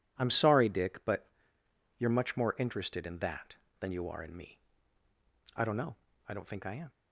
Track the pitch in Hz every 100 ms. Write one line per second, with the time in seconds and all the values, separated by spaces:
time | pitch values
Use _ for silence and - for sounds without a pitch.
0 | _ - 123 - 156 143 113 95 92 -
1 | - 98 _ _ _ _ _ _ _ _
2 | 120 120 123 - 113 - 123 104 90 92
3 | 78 87 90 78 - - _ _ 95 90
4 | 87 82 82 85 - - _ _ _ _
5 | _ _ _ _ - - 113 104 147 120
6 | _ _ - 104 - 101 98 117 156 _
7 | _